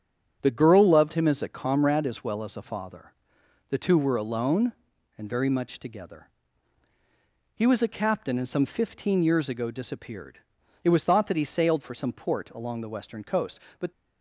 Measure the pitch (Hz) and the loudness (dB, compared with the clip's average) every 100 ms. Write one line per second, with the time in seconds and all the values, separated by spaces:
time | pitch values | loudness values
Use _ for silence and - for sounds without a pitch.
0 | _ _ _ _ 139 117 156 190 202 156 | _ _ _ _ -2 4 6 8 8 6
1 | 151 165 160 139 - - 131 139 143 147 | 4 2 0 0 -4 -6 -2 2 2 2
2 | 147 107 117 104 107 110 - 104 92 92 | -2 -6 -6 -6 -8 -10 -10 -10 -10 -16
3 | - _ _ _ _ _ _ 135 - 170 | -20 _ _ _ _ _ _ -4 2 2
4 | 139 120 107 113 127 180 240 - _ _ | 2 -2 -2 -2 0 0 0 -4 _ _
5 | _ - 104 120 135 131 123 - 123 110 | _ -14 -6 -2 0 0 -4 -12 -14 -14
6 | 85 80 - _ _ _ _ _ _ _ | -16 -18 -20 _ _ _ _ _ _ _
7 | _ _ _ _ _ _ 233 247 226 - | _ _ _ _ _ _ 2 4 0 0
8 | 214 214 - 123 127 147 139 - 233 - | -2 0 -2 -4 -2 0 0 0 -4 -2
9 | 208 190 160 165 139 120 117 117 123 131 | 0 2 4 2 0 -4 -6 -6 -10 -10
10 | - 104 69 - _ _ _ _ 175 170 | -10 -14 -14 -20 _ _ _ _ 2 2
11 | - 190 208 170 143 - 165 160 - 123 | 4 2 2 -2 0 0 2 0 -4 -6
12 | 127 - - 123 - 117 117 117 110 107 | -6 -4 -4 -4 -4 -10 -8 -6 -8 -10
13 | - 110 - 185 113 - - _ 180 _ | -10 -14 -4 -2 -2 -10 -20 _ -10 _
14 | _ _ | _ _